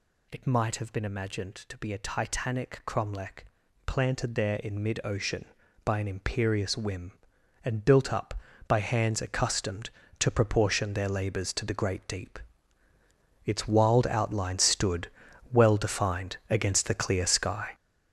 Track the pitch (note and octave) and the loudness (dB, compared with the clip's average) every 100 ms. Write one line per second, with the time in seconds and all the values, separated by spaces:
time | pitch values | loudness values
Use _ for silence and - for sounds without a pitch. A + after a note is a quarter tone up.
0 | _ _ _ - - A#2+ A2+ - A2+ A#2 | _ _ _ -6 0 0 0 -4 -6 -4
1 | G#2 G2+ F#2+ - F#2+ - - - A2 G2 | -4 -6 -8 -8 -10 -12 -16 -10 -6 -6
2 | - - A2+ - C3 B2+ - - - B2+ | -6 -4 -4 -4 -4 -4 -6 -12 -4 -2
3 | G#2 G2+ F#2+ - - _ _ _ - - | -2 -6 -10 -14 -20 _ _ _ -4 0
4 | C3 C3 B2 A#2 G#2 G#2 A2 G2+ G#2+ A2+ | 0 0 -2 0 0 0 -4 -4 -2 -2
5 | G#2 G2 - F#2+ - _ _ _ - G#2+ | -4 -4 -4 -6 -10 _ _ _ -2 0
6 | G#2 G2 - - A2+ G#2+ F#2+ - G#2+ F#2 | -2 -4 -4 0 2 2 0 -2 -4 -6
7 | F2+ - - _ _ _ C3 A2 G#2 C3+ | -10 -16 -20 _ _ _ -4 2 8 6
8 | - A2 - - - - - A2+ G2+ A#2 | 6 -4 -4 -10 -10 -20 0 0 2 2
9 | A2+ A2 A#2+ - A#2+ - G#2+ G2 - - | 2 0 -4 -2 0 0 -4 -8 -12 -16
10 | - - C3 - G#2+ A#2 G#2 - G#2 G2+ | -20 -2 0 2 2 4 4 2 -2 -2
11 | G2+ G2 F#2+ F#2+ F2+ - G#2+ G2+ G2+ F#2 | -2 -2 -2 -4 -4 -6 -4 -2 -2 -4
12 | - F#2+ - - - _ _ _ _ _ | -8 -10 -12 -16 -18 _ _ _ _ _
13 | _ _ _ _ - G#2+ - G#2+ A2 A#2+ | _ _ _ _ -4 -4 2 4 6 6
14 | A#2+ A2+ G#2+ G#2+ F#2 F#2 - - G#2 F2 | 4 0 0 -2 -2 2 2 2 0 0
15 | F#2 - - - - A#2+ A2+ G#2 G#2+ - | -6 -16 -20 -20 2 6 8 6 0 0
16 | G2 F2+ F#2 - _ G#2+ G2+ F#2+ - - | 0 -2 -6 -12 _ 0 2 0 0 -2
17 | - F#2 E2+ - F#2 G2+ - - _ _ | 0 0 2 0 0 -4 -8 -12 _ _
18 | _ | _